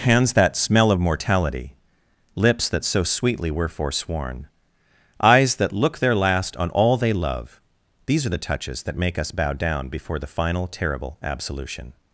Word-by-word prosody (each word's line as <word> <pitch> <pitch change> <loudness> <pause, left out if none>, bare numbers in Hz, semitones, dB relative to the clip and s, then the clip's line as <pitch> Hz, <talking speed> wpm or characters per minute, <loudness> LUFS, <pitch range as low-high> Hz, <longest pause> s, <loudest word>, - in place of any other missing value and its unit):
Hands 125 0 +4
that - - +4
"smell 110 0 +4
of 100 -3 +3
mortality," 80 -5 -1 0.6
lips 115 +5 +3
that - - -3
"so 95 - +1
sweetly 90 -3 -1
were 85 +2 -2
forsworn," 70 -3 -5 0.7
eyes 130 +1 +7
that 100 - 0
"look 150 +11 -1
their 125 -2 +3
last" 95 -1 0
on 85 -1 -3
all 115 +5 +4
they 115 -2 +1
love, 85 -9 -5 0.5
these 145 +1 +1
are - - -2
the - - -3
touches - - -6
that - - -7
make 90 -1 -2
us 75 - -4
bow 80 -4 -2
down 70 -2 -4
before - - -7
the - - -9
final 85 +2 -3
terrible 85 -7 -6
absolution. 65 -2 -8
90 Hz, 170 wpm, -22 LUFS, 80-115 Hz, 0.7 s, eyes